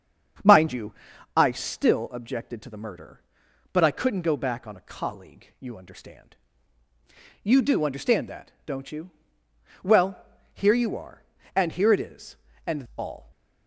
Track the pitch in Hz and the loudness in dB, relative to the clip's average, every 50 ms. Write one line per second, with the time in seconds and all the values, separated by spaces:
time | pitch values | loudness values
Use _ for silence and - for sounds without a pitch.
0 | _ _ _ _ _ _ _ - - 196 202 160 160 156 123 123 107 101 - - | _ _ _ _ _ _ _ 4 8 8 8 8 6 2 -2 -6 -8 -10 -12 -16
1 | - - - - - _ _ 160 156 131 127 - - - - - 277 262 160 117 | -20 -20 -20 -20 -20 _ _ 4 4 4 2 -4 -8 -10 -8 0 2 2 2 2
2 | 117 - - 123 117 - 135 117 - _ 123 107 - 113 107 104 113 107 90 82 | -2 -8 -8 -12 -8 -6 -8 -8 -6 _ -12 -12 -10 -12 -12 -10 -10 -10 -10 -12
3 | 78 - - - _ _ _ _ _ _ _ _ _ _ _ 190 165 151 - - | -16 -20 -20 -20 _ _ _ _ _ _ _ _ _ _ _ 2 2 2 0 0
4 | - 262 214 185 151 165 151 127 135 131 120 117 - 110 101 95 _ - - - | -2 -2 -2 0 -2 -2 -2 -2 -2 -6 -6 -6 -10 -14 -16 -16 _ -18 -10 -8
5 | - 127 104 98 95 80 71 101 - - _ _ 135 127 113 92 95 101 - - | -6 -8 -8 -10 -18 -20 -20 -20 -20 -20 _ _ -12 -12 -12 -12 -16 -18 -20 -18
6 | - - 78 58 50 _ - _ _ _ _ _ _ _ _ _ _ _ _ _ | -18 -20 -20 -20 -20 _ -20 _ _ _ _ _ _ _ _ _ _ _ _ _
7 | _ _ - - - - _ _ _ 196 247 269 214 285 269 170 151 147 131 143 | _ _ -20 -20 -20 -20 _ _ _ 2 2 4 4 2 2 2 0 -2 -4 -4
8 | - - - 165 123 95 92 78 - _ _ _ _ - 139 135 135 - 151 151 | 0 0 0 0 0 -6 -12 -14 -16 _ _ _ _ -8 -8 -8 -8 -8 -10 -10
9 | 165 185 _ _ _ _ _ _ _ _ _ _ _ _ - - - 185 214 190 | -10 -12 _ _ _ _ _ _ _ _ _ _ _ _ -20 -10 2 4 4 4
10 | 180 196 190 - - _ _ _ _ _ _ - 196 202 226 247 240 214 135 92 | 4 2 -4 -12 -20 _ _ _ _ _ _ 2 2 4 4 4 0 -2 -4 -6
11 | 78 65 - - _ _ _ _ _ - _ 196 180 165 - 175 196 226 214 160 | -8 -12 -18 -20 _ _ _ _ _ -4 _ 0 0 0 -2 0 2 2 4 2
12 | 113 85 73 - - - - _ _ _ _ _ _ 175 160 147 127 - - - | 0 -8 -10 -18 -20 -20 -20 _ _ _ _ _ _ -6 -6 -6 -6 -10 -10 -8
13 | 104 82 60 - - - _ _ _ _ _ _ _ | -8 -8 -8 -12 -16 -20 _ _ _ _ _ _ _